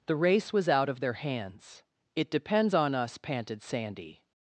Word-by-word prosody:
The 160 - +2
race 185 +7 +4
was 200 -4 +2
out 135 -3 +4
of 130 -2 -5
their 130 -2 -1
hands. 115 -6 -8 0.3
"It 155 -1 -1
depends 210 +6 +2
on 150 -6 +4
us!" 120 -2 -3
panted 115 -7 -6
Sandy. 105 -11 -8
135 Hz, 175 wpm, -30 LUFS, 115-165 Hz, 0.3 s, race